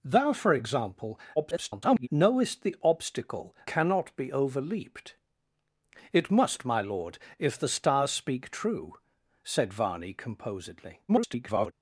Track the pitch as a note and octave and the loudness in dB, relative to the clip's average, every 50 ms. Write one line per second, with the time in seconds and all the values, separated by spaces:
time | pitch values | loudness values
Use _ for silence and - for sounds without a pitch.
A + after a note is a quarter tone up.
0 | - C#3 C3+ A#3 C#4 D4 C4 - - G#3 D#3 B2 A2+ - C#3 C3 A2+ F#2+ F#2+ - | -4 4 4 4 6 4 0 4 4 4 4 4 2 -2 -2 -2 -2 -2 -6 -10
1 | - A2 A2 - - - - D#3 D3+ - E3+ F3 - - G#2+ G2 - - C4 - | -10 -10 -10 -12 -16 -4 -2 -2 -2 -2 -6 -6 -6 -8 -12 -2 2 2 2 2
2 | B2 B2+ D#3 D3 F3 G#3+ B3+ B3+ B3+ - - _ - G3+ - _ - D#3+ E3 D#3+ | 2 -2 2 4 4 4 4 4 0 0 -2 _ -4 -6 -6 _ 2 2 2 2
3 | - - - - - - - - - - _ _ - - - E3 D#3+ F3 G3 F#3 | -2 -8 -6 -8 -6 -6 -8 -10 -10 -14 _ _ -14 -2 0 2 2 4 2 0
4 | - - _ - C3+ C3 C#3 C3+ C#3 C3+ C3 C#3 C3+ E3 A3+ G3 - - _ - | 0 -4 _ -8 -8 -4 0 0 0 0 0 -4 -4 -4 -6 -6 -8 -10 _ -20
5 | _ - - _ _ _ _ _ _ _ _ _ _ _ _ _ _ _ _ - | _ -20 -20 _ _ _ _ _ _ _ _ _ _ _ _ _ _ _ _ -20
6 | - - - F3 D#3+ - F#3+ A#3 B3+ - - - - B2+ A#2 A2+ G2+ G2+ G2+ F2+ | -16 0 0 2 2 4 4 4 4 4 0 -4 -2 0 0 0 0 -2 -4 -4
7 | E2+ E2+ - - - - - _ - C3+ - - - B2+ - - - D#3+ C#3 C#3 | -6 -6 -10 -14 -20 -20 -10 _ -2 -2 -2 -2 -4 -2 -2 0 2 2 4 4
8 | C#3+ C#3 - - _ - C3 B2+ - - - - - A3 A3 - - - - - | 2 2 -2 -4 _ -4 -4 -4 -6 -10 -10 -4 -4 -2 -2 -4 -6 -12 -16 -20
9 | _ _ _ _ _ _ _ _ _ - - D#3+ B2 F#2+ G2 G#2+ A2 G2 F2 E2+ | _ _ _ _ _ _ _ _ _ -2 0 0 0 0 0 -2 -2 -2 -2 -6
10 | F2 F#2 G2+ - - A#2+ A2 - - - G2+ F#2+ E2+ - F2+ - - F2+ E2+ _ | -10 -10 -12 -10 -10 -10 -10 -8 -8 -8 -8 -8 -10 -14 -18 -16 -18 -18 -20 _
11 | _ - G#3 A#3 A#3 - - A#2+ B2 - G#2+ G2 G#2+ - _ _ | _ 2 2 2 2 0 -6 -8 -4 -2 0 0 0 -2 _ _